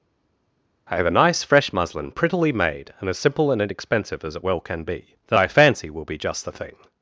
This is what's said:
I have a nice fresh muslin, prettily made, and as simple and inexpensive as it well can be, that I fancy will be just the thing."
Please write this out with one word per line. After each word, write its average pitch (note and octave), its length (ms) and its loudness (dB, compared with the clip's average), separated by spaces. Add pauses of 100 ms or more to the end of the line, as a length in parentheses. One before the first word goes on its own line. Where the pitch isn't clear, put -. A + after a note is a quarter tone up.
(880)
I F2 60 -4
have F2 100 0
a F2 140 4
nice E3+ 240 2
fresh - 300 4
muslin, D#2+ 400 -4
prettily E3 400 0
made, D#2+ 480 -2
and F#2+ 100 -4
as F2+ 80 -6
simple D3 320 0
and A#2+ 100 0
inexpensive G2+ 640 -4
as D#2 120 -8
it E2+ 80 -10
well F2+ 180 -2
can E2 220 -8
be, - 340 -10 (120)
that A2+ 100 4
I F#2+ 100 4
fancy C3 420 4
will D2+ 160 -10
be D#2 140 -8
just - 260 -6
the - 80 -10
thing." - 200 -14 (280)